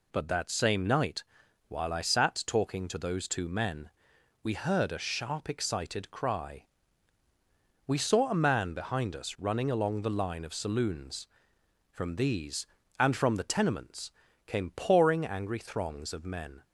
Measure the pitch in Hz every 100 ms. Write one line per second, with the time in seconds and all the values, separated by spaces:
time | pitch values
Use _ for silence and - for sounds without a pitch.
0 | _ 98 80 90 - - 113 101 92 139
1 | 107 - - _ _ _ _ 73 82 82
2 | - 123 143 - - 110 101 95 92 87
3 | 87 92 - - 85 90 113 76 76 _
4 | _ _ _ _ 110 104 151 190 98 82
5 | - - 120 151 - 143 - 104 85 101
6 | - - 135 98 73 71 _ _ _ _
7 | _ _ _ _ _ _ _ _ - 143
8 | - 214 262 185 147 127 90 78 - 127
9 | 113 71 - - 98 110 135 117 104 107
10 | 107 101 95 85 80 - 107 113 117 78
11 | 67 - - _ _ _ _ _ _ -
12 | 87 85 139 104 73 - - _ _ -
13 | 131 131 131 104 - - 208 90 - -
14 | - _ _ _ - 104 87 - - 185
15 | 160 160 139 98 101 113 - - 85 71
16 | 78 87 87 92 76 67 _